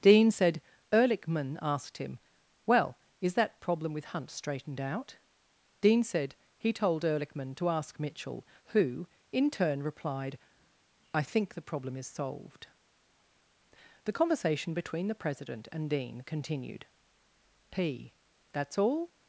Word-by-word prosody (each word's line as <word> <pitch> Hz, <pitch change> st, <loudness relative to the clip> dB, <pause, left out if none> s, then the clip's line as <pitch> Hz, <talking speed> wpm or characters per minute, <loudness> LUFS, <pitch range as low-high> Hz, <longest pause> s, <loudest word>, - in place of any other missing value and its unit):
Dean 215 Hz, +3 st, +12 dB
said 175 Hz, -5 st, +3 dB, 0.3 s
Ehrlichman 165 Hz, -, +4 dB
asked 145 Hz, -3 st, -2 dB
him: 65 Hz, -1 st, -7 dB, 0.5 s
"Well, -, -, +5 dB, 0.2 s
is 180 Hz, 0 st, +1 dB
that 230 Hz, -2 st, +2 dB
problem 165 Hz, -3 st, -1 dB
with 150 Hz, -1 st, -6 dB
Hunt 165 Hz, -7 st, -7 dB
straightened 140 Hz, -1 st, -6 dB
out?" 155 Hz, -, -5 dB, 0.6 s
Dean 220 Hz, +3 st, +8 dB
said 150 Hz, -, -1 dB, 0.2 s
he 225 Hz, 0 st, +1 dB
told 180 Hz, -8 st, +1 dB
Ehrlichman 150 Hz, -4 st, -1 dB
to 175 Hz, +2 st, +1 dB
ask 155 Hz, -3 st, -2 dB
Mitchell 145 Hz, -, -6 dB, 0.3 s
who, 130 Hz, +8 st, +2 dB, 0.2 s
in 280 Hz, +3 st, +4 dB
turn, 150 Hz, -, +1 dB
replied, 140 Hz, -3 st, -5 dB, 0.7 s
"I 155 Hz, -, +4 dB
think 200 Hz, +7 st, 0 dB
the 170 Hz, -, -9 dB
problem 140 Hz, -5 st, -6 dB
is 130 Hz, 0 st, -8 dB
solved." 140 Hz, -3 st, -8 dB, 1.4 s
The 215 Hz, -, -1 dB
conversation 175 Hz, -, +2 dB
between 175 Hz, +2 st, -3 dB
the 220 Hz, -, -1 dB
President 140 Hz, -, -6 dB
and 155 Hz, -1 st, -4 dB
Dean 130 Hz, -5 st, -3 dB
continued: 150 Hz, -1 st, -6 dB, 0.8 s
P. 160 Hz, -9 st, -3 dB, 0.4 s
That's 145 Hz, +3 st, -4 dB
all? 295 Hz, +12 st, +3 dB
155 Hz, 130 wpm, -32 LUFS, 140-200 Hz, 1.4 s, Dean